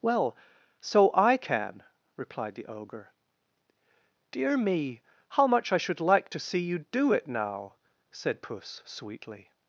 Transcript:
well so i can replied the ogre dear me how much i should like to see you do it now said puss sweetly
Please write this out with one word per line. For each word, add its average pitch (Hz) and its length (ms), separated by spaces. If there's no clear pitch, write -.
well 226 340
so 196 340
i 233 220
can 104 460
replied 113 380
the 113 120
ogre 107 440
dear 262 260
me 160 440
how 277 180
much 240 240
i 185 60
should 165 220
like 185 320
to 160 100
see - 200
you 175 320
do 262 220
it - 140
now 101 480
said - 300
puss - 440
sweetly 104 640